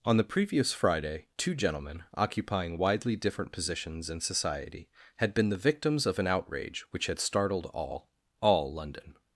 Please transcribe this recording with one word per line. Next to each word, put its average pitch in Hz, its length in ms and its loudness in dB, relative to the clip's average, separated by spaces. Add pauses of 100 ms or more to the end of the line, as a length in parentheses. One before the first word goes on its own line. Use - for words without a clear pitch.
On 113 140 6
the 110 60 6
previous 185 500 2
Friday, 78 540 0 (100)
two 180 160 0
gentlemen, 78 520 -2 (100)
occupying 92 640 -2
widely 104 360 2
different - 360 -2
positions 82 580 -6
in 82 100 -6
society, 80 680 -4 (280)
had 107 180 0
been 107 140 4
the 101 80 0
victims 151 500 0
of 95 100 0
an 98 80 2
outrage 90 640 -2
which - 160 -4
had - 140 -2
startled 98 520 0
all 67 380 -8 (320)
all 82 320 6
London. 76 420 -10 (200)